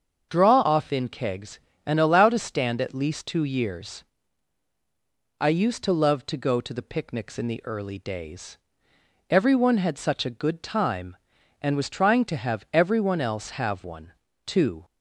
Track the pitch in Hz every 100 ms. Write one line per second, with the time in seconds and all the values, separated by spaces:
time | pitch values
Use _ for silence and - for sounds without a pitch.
0 | _ _ _ 165 196 262 151 156 - 135
1 | 123 - 117 95 104 - _ _ - 156
2 | 160 175 214 233 - - 123 120 131 131
3 | 143 156 - 165 143 131 110 87 110 -
4 | _ _ _ _ _ _ _ _ _ _
5 | _ _ _ _ 151 170 220 - - 170
6 | 151 143 - 139 135 123 - 120 - 160
7 | - 117 104 - 120 113 - 107 101 98
8 | - 92 80 87 - - _ _ _ _
9 | _ _ _ 180 233 262 247 226 180 143
10 | - 139 131 117 151 165 - 220 160 92
11 | 92 90 _ _ _ _ 143 143 135 -
12 | 190 240 240 143 120 110 - 156 175 226
13 | 196 175 120 107 - - 113 98 87 82
14 | 82 _ _ _ - 196 135 80 82 _